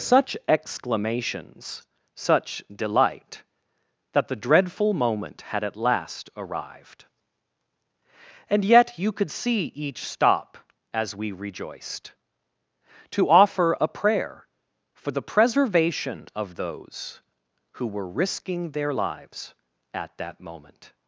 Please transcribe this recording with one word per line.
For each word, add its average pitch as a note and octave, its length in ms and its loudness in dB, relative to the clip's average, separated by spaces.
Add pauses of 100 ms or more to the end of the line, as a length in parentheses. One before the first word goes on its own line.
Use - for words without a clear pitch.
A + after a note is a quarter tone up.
Such - 340 4 (120)
exclamations! A2+ 1400 -4 (320)
such - 480 0 (120)
delight G#2 680 0 (680)
that - 160 0
the A2+ 120 -6
dreadful F3+ 540 2
moment A2 460 -2 (120)
had G#2 100 -2
at G2+ 120 -6
last G#2+ 600 -2
arrived! D#2 720 -10 (1400)
And G3+ 160 2
yet A#3 320 8
you F#3 140 0
could F3+ 180 -2
see A3 460 -2
each C#3+ 280 -6
stop - 540 2 (340)
as A2 240 -2
we G#2+ 160 -4
rejoiced, F2+ 840 -10 (960)
to G3 180 2
offer F3 480 6
a D#3 100 2
prayer C3 600 -2 (460)
for - 180 -6
the C3 160 -4
preservation F3 1040 2
of G2 220 -6
those E2+ 640 -8 (520)
who B2 140 -6
were G2+ 220 -6
risking F3 640 -4
their D3 220 -4
lives E2 640 -6 (360)
at E2+ 260 -10
that E2+ 220 -10
moment. E2 540 -16 (140)